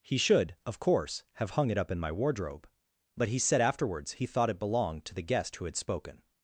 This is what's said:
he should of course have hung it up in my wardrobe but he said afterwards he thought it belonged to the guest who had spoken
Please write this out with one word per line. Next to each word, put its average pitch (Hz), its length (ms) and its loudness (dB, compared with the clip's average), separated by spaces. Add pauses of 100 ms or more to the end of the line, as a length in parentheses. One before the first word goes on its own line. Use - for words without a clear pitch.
he 135 140 -2
should 123 380 4 (100)
of - 140 -6
course 123 440 0 (100)
have - 180 -4
hung 143 180 2
it 101 80 2
up 95 140 0
in 87 80 -2
my 80 120 -2
wardrobe 92 560 -4 (480)
but 120 120 2
he 117 100 0
said 131 240 4
afterwards 113 540 0
he 127 120 -2
thought 117 240 0
it 90 100 -4
belonged 104 440 0
to - 100 -14
the 95 80 -6
guest 107 360 -2
who 90 80 -8
had 80 100 -8
spoken - 460 -6 (220)